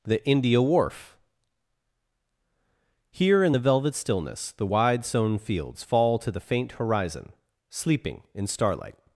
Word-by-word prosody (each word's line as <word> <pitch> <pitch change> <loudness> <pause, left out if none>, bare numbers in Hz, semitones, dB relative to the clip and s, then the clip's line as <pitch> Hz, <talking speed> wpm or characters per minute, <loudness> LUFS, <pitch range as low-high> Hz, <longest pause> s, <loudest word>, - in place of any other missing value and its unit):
THE 110 +4 -2
INDIA 125 -3 +4
WHARF 165 +7 0 1.9
HERE 195 +1 +4
in 170 -5 +4
the 130 - +3
velvet 135 +2 +2
stillness 80 -8 -4
The 105 - -4
wide 120 +4 +2
sown 110 -3 0
fields 90 - -6
fall 115 -1 +2
to 115 - -6
the - - -8
faint 125 0 -3
horizon, 105 -7 -3 0.4
Sleeping 155 -3 -3
in 100 0 -5
starlight. 100 - -3
120 Hz, 130 wpm, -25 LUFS, 105-135 Hz, 1.9 s, INDIA